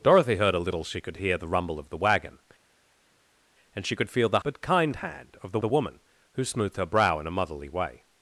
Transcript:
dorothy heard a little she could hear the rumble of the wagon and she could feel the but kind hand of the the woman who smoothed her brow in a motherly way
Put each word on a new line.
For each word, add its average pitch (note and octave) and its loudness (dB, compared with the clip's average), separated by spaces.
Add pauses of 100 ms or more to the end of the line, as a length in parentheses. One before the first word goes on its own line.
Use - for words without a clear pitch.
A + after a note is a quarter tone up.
dorothy C3+ 6
heard G2 4
a F2 2
little E2+ -2
she F2 -8
could F2 -10
hear F#2 0
the E2 -8
rumble F2 -2
of D2+ -12
the E2 -8
wagon G2 0 (1300)
and G2 -8
she A2+ -4
could A#2 -4
feel A#2+ 2
the G2+ 2
but - -6
kind D#3+ 0
hand C#3+ -12
of G2 -12
the G#2+ 0
the G#2+ -2
woman A2 -2 (340)
who C3 -4
smoothed G#2+ -4
her F#2+ -2
brow F#2 4
in D2+ -8
a D#2+ -6
motherly D#2 -4
way D2+ -6 (180)